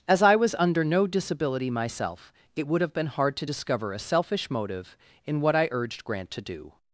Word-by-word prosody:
As 185 +3 +5
I 205 0 +10
was 230 +1 +3
under 170 -1 +3
no 175 +5 +3
disability 155 -9 -2
myself, 115 -1 -5 0.2
it 155 - -3
would 170 +4 +1
have 170 -4 0
been 160 -1 -2
hard 140 0 0
to - - -3
discover 130 -7 -3
a 100 - -8
selfish 175 - 0
motive 95 -4 -6 0.3
in 150 +1 -2
what 155 +1 +4
I 160 +1 +4
urged 120 -2 -4
Grant 95 -6 -6
to - - -7
do. - - -12
150 Hz, 210 wpm, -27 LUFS, 120-175 Hz, 0.3 s, I